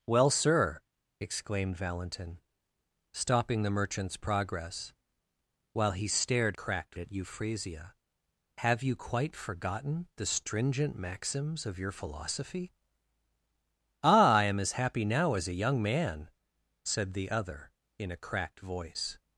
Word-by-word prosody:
"Well, 125 +5 +7
sir," 155 +4 +5 0.4
exclaimed 95 -3 -3
Valentin, 90 -1 -6 0.7
stopping 120 -2 +2
the 105 - +1
merchant's 100 -1 -2
progress, 95 -4 -3 0.8
while 105 -2 +2
he 100 +3 -4
stared 110 -2 +3
cracked 90 - -5
at 85 - -9
Euphrasia, 95 -2 -6 0.6
"have 120 +1 +3
you 130 -2 +1
quite 135 +8 -3
forgotten 110 - -5
the 105 -4 -5
stringent 135 +8 +1
maxims 140 - -4
of 100 -4 -6
your 95 +1 -4
philosophy?" 100 - -6 1.3
"Ah, 110 - +10
I 105 - +7
am 100 -1 +1
as 95 -2 +1
happy 125 -3 -1
now 150 +7 +3
as 95 -1 -1
a 90 +2 -4
young 130 +2 +2
man," 105 - -1 0.5
said 100 -3 -1
the 95 -1 -4
other, 110 -5 -4 0.3
in 100 -4 -6
a 85 - -7
cracked - - -5
voice. 90 -3 -5
105 Hz, 125 wpm, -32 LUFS, 95-125 Hz, 1.3 s, Ah